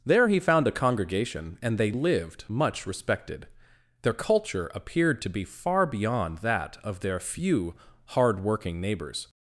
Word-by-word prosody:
There 245 0 +7
he 200 -4 +5
found 165 -3 +5
a - - +3
congregation, 100 - -1
and 115 -2 -1
they 105 -1 +2
lived 120 - -1
much - - 0
respected. - - -4 0.6
Their 120 - +3
culture 215 - 0
appeared 165 -8 +1
to 95 - -4
be 95 0 -5
far 185 - +1
beyond 105 - -2
that 115 0 -1
of 100 -3 -7
their 95 -2 -2
few, 90 - -1 0.3
hard 120 -6 +3
working 100 -4 -2
neighbors. 100 -2 -4
110 Hz, 150 wpm, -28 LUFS, -, 0.6 s, There